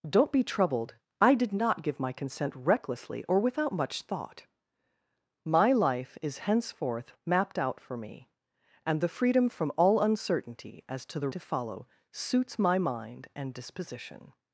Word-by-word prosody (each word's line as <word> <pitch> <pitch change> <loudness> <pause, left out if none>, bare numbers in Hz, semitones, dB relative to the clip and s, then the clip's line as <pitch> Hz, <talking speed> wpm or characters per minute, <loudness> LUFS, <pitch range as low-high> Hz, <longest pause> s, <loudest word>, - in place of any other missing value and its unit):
Don't 255 - +5
be 270 -3 +4
troubled; 130 - 0 0.3
I 260 +3 +9
did 245 -5 0
not 220 +2 +1
give 150 -3 -3
my 130 -1 -2
consent 140 +2 -5
recklessly 125 -1 -1
or 185 +2 +4
without 250 +7 0
much - - -2
thought. - - -8 1.0
My 165 +9 +6
life 135 - +1
is 145 -3 -5
henceforth 205 - -2
mapped 185 +3 +1
out 130 -1 -2
for 125 - -10
me, 110 -3 -12 0.6
and 155 -1 +1
the 175 - +2
freedom 250 +7 +3
from 160 -11 -3
all 195 +6 +6
uncertainty 190 - -2
as 130 -1 -7
to 155 - -7
the 140 -2 -2
to 185 - -7
follow - - -6 0.3
suits 255 -2 -1
my 185 -3 +3
mind 120 -9 -4
and 135 -2 -7
disposition. 125 +1 -11
165 Hz, 155 wpm, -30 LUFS, 130-215 Hz, 1.0 s, I